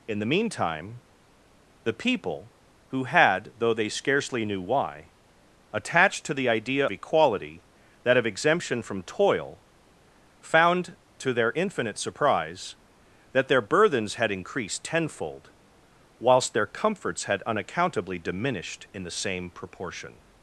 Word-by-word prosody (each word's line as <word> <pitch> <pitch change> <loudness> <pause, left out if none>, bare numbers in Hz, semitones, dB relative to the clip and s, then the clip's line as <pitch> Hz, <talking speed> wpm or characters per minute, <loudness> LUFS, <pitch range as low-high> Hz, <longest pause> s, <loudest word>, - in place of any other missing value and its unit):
In 105 - -4
the 105 - -3
meantime, 120 - -2 0.8
the 115 - -1
people, 245 - -3 0.4
who 130 0 -4
had, 130 - +5
though 115 0 +2
they 110 -1 -2
scarcely 135 -2 0
knew 100 -2 -4
why, 90 - -3 0.6
attached 180 +4 +4
to 155 - -3
the 135 -4 0
idea 130 +5 +1
equality 90 - +1 0.4
that 125 +1 +5
of 125 -2 +4
exemption 150 - 0
from 100 -3 -9
toil, - - 0 0.8
found 175 +2 +4 0.2
to 130 - -1
their 120 -2 +2
infinite 185 +6 -3
surprise, - - -1 0.6
that - - +2
their - - +5
burthens 110 - +3
had 115 -2 +1
increased 95 -2 -5
tenfold, 155 - -4 0.7
whilst 130 +2 +4
their 105 - +2
comforts 215 - -3
had - - -1
unaccountably 155 - -2
diminished 100 +9 -5
in 100 - -11
the 85 - -10
same 90 -1 -4
proportion. - - -13
120 Hz, 125 wpm, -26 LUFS, 100-160 Hz, 0.8 s, had